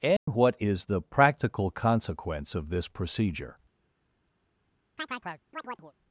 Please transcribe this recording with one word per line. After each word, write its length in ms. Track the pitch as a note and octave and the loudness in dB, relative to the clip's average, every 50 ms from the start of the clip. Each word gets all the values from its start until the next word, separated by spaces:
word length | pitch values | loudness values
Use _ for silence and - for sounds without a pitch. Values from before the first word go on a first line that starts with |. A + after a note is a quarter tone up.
| - | 4
And 300 | C#3+ F#3+ G#3 _ - G#2+ | 2 2 2 _ -2 2
what 220 | A#2 B2 B2 A#2 - | 4 4 4 4 2
is 260 | G#2 G#2 G2 F#2 - | 0 0 0 0 0
the 180 | - G2+ F2+ | -2 -2 -2
practical 680 | - _ - - C#3 C#3+ D3 _ - A2+ - - G2 F#2 | -2 _ 4 6 6 6 6 _ -4 -4 -2 -2 -4 -4
consequence 840 | - - - A2+ A#2 A#2 - - E2+ - - F#2 D#2 D2 D2 - - | -4 0 2 2 2 2 0 -4 -8 -6 -6 -6 -6 -6 -8 -6 -6
of 140 | F2+ D2+ D2 | -6 -4 -2
this 180 | F2 F2 - | -4 -4 -4
procedure? 720 | - _ - F#2 - - - A2 G2 D#2 C2+ - B1 - _ _ _ _ _ _ _ _ _ _ _ _ _ _ _ _ _ _ _ _ _ _ _ _ _ _ _ _ - D#4 D4+ B3+ B3 _ F3+ D#3+ - _ _ - D#4+ D4+ B3 A#3+ - - D3+ _ _ _ _ | -4 _ -6 -6 -4 -2 -2 -2 -2 -2 -6 -10 -14 -16 _ _ _ _ _ _ _ _ _ _ _ _ _ _ _ _ _ _ _ _ _ _ _ _ _ _ _ _ -14 -10 -10 -10 -10 _ -12 -12 -12 _ _ -14 -12 -12 -12 -14 -14 -16 -20 _ _ _ _